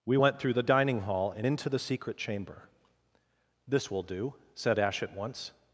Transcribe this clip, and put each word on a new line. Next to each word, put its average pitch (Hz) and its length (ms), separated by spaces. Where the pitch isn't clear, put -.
We 123 120
went 139 240
through 127 160
the 123 80
dining 131 380
hall 98 300
and 107 160
into 139 240
the 135 100
secret 120 400
chamber. - 520
"'This 131 240
will 95 120
do,' 98 320
said 110 260
Ash 101 240
at 101 120
once. 107 380